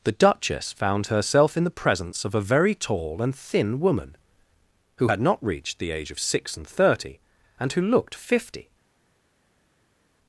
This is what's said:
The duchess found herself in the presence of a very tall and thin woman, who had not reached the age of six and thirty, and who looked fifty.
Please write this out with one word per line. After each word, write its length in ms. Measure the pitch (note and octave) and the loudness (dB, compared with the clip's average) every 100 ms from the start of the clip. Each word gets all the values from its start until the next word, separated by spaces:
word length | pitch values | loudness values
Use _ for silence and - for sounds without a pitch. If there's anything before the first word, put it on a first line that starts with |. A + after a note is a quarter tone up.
The 80 | - | -2
duchess 600 | G#2 G3 - - C#2 - | 6 4 4 -4 -6 -6
found 360 | - G2+ G2+ G#2 | -2 0 0 0
herself 480 | G#2+ G2 C#3+ D3+ | 0 2 4 4
in 80 | E3+ | 2
the 140 | F3 - | -2 0
presence 480 | D3 F#2 F2 - | 0 0 -4 -8
of 80 | G2+ | -4
a 80 | G#2 | -4
very 320 | G2 C3+ G3 | 0 2 2
tall 480 | G3+ - G2 D#2+ E2 | -2 -4 -4 -4 -4
and 140 | B2 | -4
thin 440 | C3+ - G3 G#2 B2+ | -4 -4 -2 0 0
woman, 360 | F#3 A#2+ C2+ - _ _ _ _ _ _ _ | 0 0 -4 -20 _ _ _ _ _ _ _
who 140 | - A#2+ | -2 0
had 140 | G2 | 2
not 240 | C#3+ G#3 | 2 0
reached 360 | A2 D2 - - | -2 -4 -8 -6
the 100 | E2+ | -6
age 220 | D#2+ D2+ | -6 -8
of 80 | - | -6
six 360 | - - - - | -2 -2 -4 -12
and 120 | D#2 | -10
thirty, 500 | - F#3 A#2+ - C#2 _ _ _ _ | 2 2 2 -4 -14 _ _ _ _
and 120 | C3+ | -4
who 100 | - | -2
looked 320 | F#3 B3 - | 2 0 0
fifty. 560 | - - A#3+ - - - _ _ _ _ _ _ _ _ _ _ _ _ _ _ _ | -14 -2 -2 -2 -18 -18 _ _ _ _ _ _ _ _ _ _ _ _ _ _ _